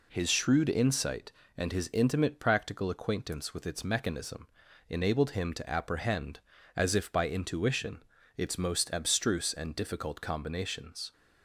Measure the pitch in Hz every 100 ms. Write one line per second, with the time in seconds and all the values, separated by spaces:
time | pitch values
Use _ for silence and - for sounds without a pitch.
0 | _ - 87 - - 139 156 - 131 135
1 | 67 64 - _ - - 87 92 85 -
2 | 123 151 151 - 120 107 - 101 95 90
3 | - 104 - 80 - 80 87 - 92 110
4 | 90 73 - - - _ - - _ 87
5 | 92 117 143 101 85 82 - 82 - 85
6 | 113 95 71 80 _ - - - 90 101
7 | - - 85 92 - 82 113 135 104 87
8 | - _ - - 87 - 90 87 - 87
9 | 78 - 120 85 - - 80 76 98 87
10 | 78 73 - 80 76 85 98 - - -
11 | - _ _ _